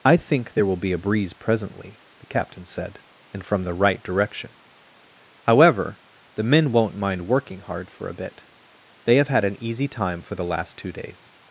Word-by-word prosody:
"I 170 Hz, -, +8 dB
think 140 Hz, -8 st, -2 dB
there -, -, +3 dB
will 95 Hz, -1 st, 0 dB
be 95 Hz, +1 st, -2 dB
a 90 Hz, -, 0 dB
breeze 100 Hz, 0 st, -1 dB
presently," 110 Hz, -3 st, -4 dB, 0.2 s
the -, -, -23 dB
captain 90 Hz, -, -4 dB
said, 90 Hz, -, -10 dB, 0.3 s
"and 95 Hz, -2 st, -10 dB
from 100 Hz, -2 st, -1 dB
the 90 Hz, -1 st, -4 dB
right 95 Hz, +1 st, +2 dB
direction. 100 Hz, +3 st, -2 dB, 0.9 s
However, -, -, +6 dB, 0.4 s
the 110 Hz, -, -2 dB
men 145 Hz, +4 st, +5 dB
won't 115 Hz, -3 st, +3 dB
mind 100 Hz, -3 st, -3 dB
working 125 Hz, -6 st, 0 dB
hard 90 Hz, -2 st, -9 dB
for -, -, -10 dB
a -, -, -8 dB
bit. -, -, -11 dB, 0.6 s
They 120 Hz, +2 st, +6 dB
have 145 Hz, 0 st, +5 dB
had 130 Hz, -7 st, +2 dB
an 100 Hz, +2 st, -3 dB
easy 115 Hz, +4 st, -3 dB
time 95 Hz, -10 st, -4 dB
for 105 Hz, -, -9 dB
the 90 Hz, -, -4 dB
last 85 Hz, -1 st, -4 dB
two -, -, -8 dB
days." -, -, -14 dB
100 Hz, 195 wpm, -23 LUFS, 90-115 Hz, 0.9 s, I